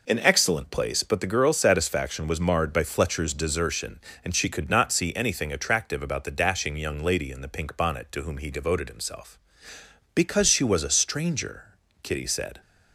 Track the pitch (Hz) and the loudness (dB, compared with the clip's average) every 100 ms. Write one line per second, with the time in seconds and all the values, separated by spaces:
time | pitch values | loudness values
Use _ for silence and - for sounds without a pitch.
0 | - 113 - 185 - 78 - - 58 62 | 0 4 6 6 4 0 -2 -2 0 -2
1 | - 101 95 113 139 156 110 80 - 71 | 0 0 2 2 2 4 6 4 2 -2
2 | 69 - 78 82 85 85 78 82 76 - | -2 -4 -2 0 2 2 2 0 0 0
3 | 92 - 80 69 80 80 82 - - - | 0 0 -4 -2 -2 0 -2 -2 -8 -12
4 | - - - - 95 - 78 107 - - | -20 -10 -4 -2 -2 -4 0 2 2 0
5 | 87 - 120 90 76 71 - 113 - 71 | 0 -2 -2 -2 -6 -6 0 -2 0 -6
6 | 73 71 - 71 87 98 78 73 76 73 | -4 -6 -4 0 0 0 -4 -4 -6 -2
7 | 80 90 69 65 73 - 76 - 85 65 | 0 0 -2 -10 -10 -8 -8 -2 -2 -2
8 | - 71 78 69 76 69 80 80 - 55 | -8 -8 -6 -6 -6 -4 0 0 -2 -8
9 | - - - - _ _ - - - - | -8 -8 -16 -20 _ _ -20 -20 -20 -20
10 | _ - 170 202 202 - 127 92 71 - | _ 0 2 4 6 6 4 2 4 2
11 | - 143 170 135 - - - _ _ _ | 2 0 -2 -2 -6 -10 -20 _ _ _
12 | - 71 62 - 50 - _ _ _ | -4 -4 -2 -4 -4 -10 _ _ _